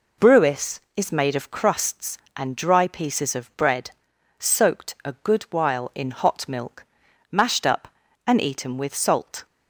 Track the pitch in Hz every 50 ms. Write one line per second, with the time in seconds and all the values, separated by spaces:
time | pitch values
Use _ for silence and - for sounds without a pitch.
0 | _ _ _ _ 190 233 269 240 165 143 143 - - - - - _ _ _ -
1 | 196 - 165 151 139 139 139 139 - - - - - 208 185 - - - - _
2 | - - - - _ _ _ - 139 131 131 - 156 170 185 180 180 180 - -
3 | 165 143 - - 147 131 - 127 120 _ _ - 151 143 127 127 - - _ _
4 | _ _ _ _ _ _ _ _ - - - - 233 180 - - - - - _
5 | _ 139 131 _ _ - 214 214 - _ - 165 160 143 127 123 123 127 _ -
6 | 139 131 127 - - - - - - - 135 123 117 - _ - - _ _ _
7 | _ _ _ _ _ _ - 190 220 247 - - - 139 127 - - - _ _
8 | _ _ _ _ _ - 247 - - 139 135 - - 131 127 131 139 143 - -
9 | - - 165 123 - _ - - - _ _ _ _